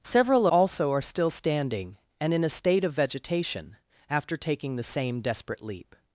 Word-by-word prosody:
Several 250 -3 +5
also 175 -4 +4
are 140 0 +1
still 165 +3 0
standing, 130 - -3 0.2
and 155 +2 +1
in 165 0 +2
a 160 - +1
state 185 +4 +2
of 180 - 0
vegetation, 145 - -2 0.3
after 150 +3 -1
taking 145 -4 -4
the 120 - -5
same 125 -2 -3
desperate 115 -4 -5
leap. 105 -5 -12
150 Hz, 165 wpm, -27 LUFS, 125-170 Hz, 0.3 s, Several